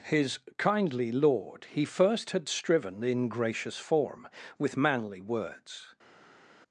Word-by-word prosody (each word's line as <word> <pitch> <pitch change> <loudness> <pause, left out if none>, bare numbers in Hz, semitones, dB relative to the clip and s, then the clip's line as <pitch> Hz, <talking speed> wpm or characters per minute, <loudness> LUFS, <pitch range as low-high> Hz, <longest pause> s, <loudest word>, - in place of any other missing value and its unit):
His 150 -5 +1 0.2
kindly 175 - +1
lord 140 +4 +2
he 150 0 -1
first 190 +9 +2
had 185 -2 -2
striven 120 - 0
in 125 0 +1
gracious 115 0 -3
form, - - -1 0.3
with - - -2
manly 120 -9 +1
words. 110 +2 -7
130 Hz, 115 wpm, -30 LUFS, 115-160 Hz, 0.3 s, lord